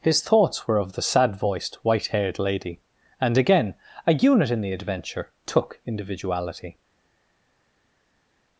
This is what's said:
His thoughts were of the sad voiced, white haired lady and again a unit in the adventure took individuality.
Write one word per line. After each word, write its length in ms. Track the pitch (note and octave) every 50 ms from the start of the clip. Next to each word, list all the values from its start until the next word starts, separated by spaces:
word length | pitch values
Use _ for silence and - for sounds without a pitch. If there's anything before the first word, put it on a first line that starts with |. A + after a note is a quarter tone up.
| -
His 200 | D#3+ D#3 - -
thoughts 440 | - A3 A3 F#3+ C3 - - -
were 120 | - A2 G#2
of 140 | G2 F#2+ -
the 100 | - -
sad 320 | - - C3+ C3 A#2 G2+
voiced, 420 | G2 G#2+ G2+ G2 F2 - - - -
white 260 | _ A2+ A2+ A2 -
haired 320 | - - G#2 G2+ F#2+ F2 -
lady 400 | G2 G2 G2 F#2+ - F2+ E2+ _ _ _ _ _ _ _ _ _
and 180 | B2+ A#2+ A#2
again 360 | B2+ B2+ - G3 E3 A#2 G2 - _ _ - - - -
a 80 | - D#3+
unit 360 | C3 - C#4 C#4 G#3+ D3 A2+
in 120 | A#2+ A2+
the 100 | G2+ G2
adventure 600 | F#2+ F2 F2 G2+ F#2+ F#2 - - - F#2 E2+ _ _ _ _
took 320 | - - C#3 - - - _ _
individuality. 920 | B2 A2 G2+ G2 G2 G2 F#2 - F#2+ F2+ F2 F2 F2 D#2+ - - F2 - _ _ _ _ _ _ _ _ _ _ _ _ _ _ _ _ _ _ _ _ _ _ _ _ _ _ _ _ _ _ _ _ _ _ _ _